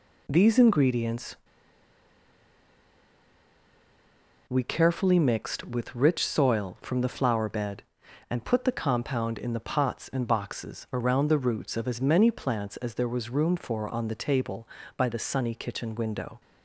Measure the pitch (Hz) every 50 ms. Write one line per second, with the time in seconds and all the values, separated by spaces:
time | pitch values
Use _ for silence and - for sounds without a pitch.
0 | _ _ _ _ _ - 135 165 202 226 214 254 247 233 - 151 135 127 120 120
1 | 117 113 117 120 - - - _ _ _ _ _ _ _ _ _ _ _ _ _
2 | _ _ _ _ _ _ _ _ _ _ _ _ _ _ _ _ _ _ _ _
3 | _ _ _ _ _ _ _ _ _ _ _ _ _ _ _ _ _ _ _ _
4 | _ _ _ _ _ _ _ _ _ _ 127 131 123 - - - 165 170 165 -
5 | 190 185 180 175 160 127 117 110 - - - - - - 120 120 - - - 120
6 | 127 160 - - - - - - 143 131 117 107 101 92 104 - - - 127 127
7 | 123 127 - - 135 123 117 110 110 104 - 107 104 101 101 107 _ _ _ _
8 | _ - - - - _ 120 120 - - - 247 - 254 254 - - 143 127 117
9 | 117 - 139 120 113 113 117 - - 120 117 113 - - - 147 143 131 - -
10 | - - - 131 123 107 120 107 98 - - - - 95 - - - _ - 127
11 | 113 123 127 135 147 147 156 147 127 123 113 104 101 - - 117 110 127 120 113
12 | 131 139 156 180 220 233 226 - - 139 117 107 101 101 - - - 120 - -
13 | 123 120 120 123 110 117 120 143 156 170 180 170 - - 117 110 107 101 - 117
14 | 117 110 110 - - - 139 131 127 - 98 107 117 _ - - - - _ -
15 | 127 123 113 113 - - - 135 123 117 113 _ - 123 - - 120 113 110 110
16 | 113 110 107 107 - - - - _ _ _ _